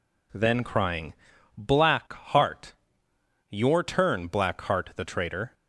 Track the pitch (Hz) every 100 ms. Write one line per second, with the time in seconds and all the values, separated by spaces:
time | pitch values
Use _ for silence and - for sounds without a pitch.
0 | _ _ _ 101 113 120 120 113 92 85
1 | 80 - _ _ _ - 104 139 156 131
2 | - - - 147 113 78 - _ _ _
3 | _ _ _ _ _ 101 123 170 - -
4 | 185 107 85 104 92 - - 95 - -
5 | 92 - 85 85 117 _